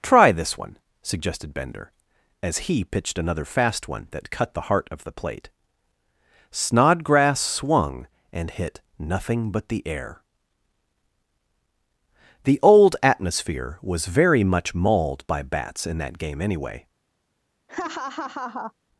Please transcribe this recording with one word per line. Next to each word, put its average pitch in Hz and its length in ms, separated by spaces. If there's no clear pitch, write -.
"Try 214 280
this 82 260
one," - 200
suggested - 520
Bender, 65 380
as - 280
he 123 140
pitched - 340
another 80 280
fast - 420
one 57 240
that - 200
cut - 220
the - 140
heart 98 240
of 78 120
the - 80
plate. - 380
Snodgrass 143 880
swung 78 680
and 85 180
hit - 320
nothing 107 540
but - 180
the - 160
air. 139 360
The 139 200
old 202 400
atmosphere 80 760
was 87 240
very 127 380
much 90 300
mauled 85 540
by 73 160
bats 67 420
in 82 120
that 69 200
game 76 240
anyway. 69 440